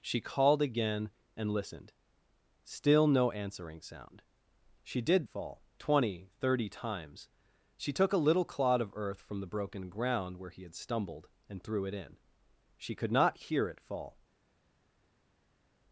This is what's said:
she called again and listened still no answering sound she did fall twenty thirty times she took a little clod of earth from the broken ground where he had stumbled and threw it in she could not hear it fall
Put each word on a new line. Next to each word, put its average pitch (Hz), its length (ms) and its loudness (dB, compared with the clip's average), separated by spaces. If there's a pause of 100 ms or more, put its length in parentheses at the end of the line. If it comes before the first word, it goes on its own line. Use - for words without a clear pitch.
she - 180 -2
called 139 420 4
again 110 500 0 (260)
and 107 140 0
listened 101 420 -4 (680)
still 151 440 4
no 127 240 6
answering 90 500 -8
sound - 420 -16 (600)
she - 160 -4
did 127 280 2
fall - 380 -10 (120)
twenty 104 520 2 (100)
thirty 127 300 0
times 90 600 -8 (480)
she - 160 -6
took 190 200 2
a 202 40 2
little 170 280 4
clod 127 360 2
of 101 140 -4
earth 101 260 -6
from 101 200 -6
the 98 60 -6
broken 98 420 -6
ground 98 480 -2
where 90 140 -10
he 92 120 -16
had 87 120 -16
stumbled 90 540 -6 (200)
and 98 140 -10
threw 104 220 -2
it 98 80 -4
in 92 260 -10 (580)
she - 180 -8
could 107 160 -2
not 151 260 4
hear 135 300 0
it 82 140 -8
fall 87 380 -8 (1700)